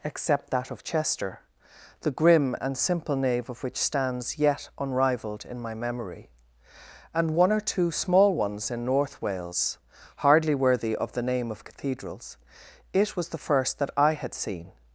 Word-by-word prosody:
Except 145 -1 -1
that 125 0 -2
of - - -10
Chester 155 - -2 0.6
(the - - 0
grim 155 -3 +5
and 135 0 -3
simple 165 0 0
nave 125 -2 0
of 120 - -13
which 130 - -5
stands 130 -1 -1
yet 145 -1 +1
unrivalled 130 -6 -1
in 125 0 -9
my 115 -1 -6
memory), 120 - -6 0.8
and 165 -1 0
one 180 +3 +5
or 215 0 +3
two 180 -4 0
small 185 +3 +4
ones 105 -2 -2
in 120 0 -4
North 135 +2 0
Wales, 90 -3 -2 0.4
hardly 150 +1 +5
worthy 125 -4 +2
of - - -4
the 120 - -2
name 125 -1 -1
of 110 -1 -9
cathedrals, 135 -2 -8 0.6
it 205 0 +2
was 175 -1 -3
the 165 - -7
first 135 -3 +1
that 140 - -1
I 145 +2 +5
had 150 -5 -6
seen. 85 -5 -6
135 Hz, 165 wpm, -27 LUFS, 120-155 Hz, 0.8 s, grim